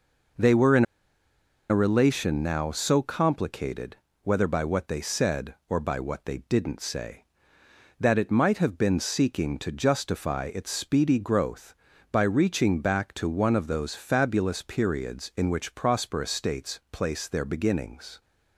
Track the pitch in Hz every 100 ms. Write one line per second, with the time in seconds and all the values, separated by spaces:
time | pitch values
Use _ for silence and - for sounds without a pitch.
0 | _ _ _ - 120 117 135 135 117 _
1 | _ _ _ _ _ _ - 104 104 110
2 | 135 131 92 73 80 80 78 78 - 143
3 | - - 165 143 87 - 69 62 62 -
4 | _ _ - 101 92 82 78 92 - 76
5 | - - 113 71 67 - _ 87 76 67
6 | 65 73 - 65 - 120 78 - - 67
7 | 57 58 _ _ _ _ _ - - _
8 | 120 110 104 107 170 214 156 87 101 90
9 | - - 135 - 76 69 - 73 135 139
10 | - 95 80 67 69 95 - - - 139
11 | 151 127 104 107 69 - - _ _ _
12 | _ 113 104 113 185 - 110 85 98 98
13 | 98 - 85 85 110 113 78 80 76 -
14 | - 127 135 104 95 87 - - 107 71
15 | 64 62 - - 92 85 - - 123 123
16 | - 80 67 - - 69 - - _ -
17 | 87 76 - 82 69 78 107 90 57 -
18 | - - _ _ _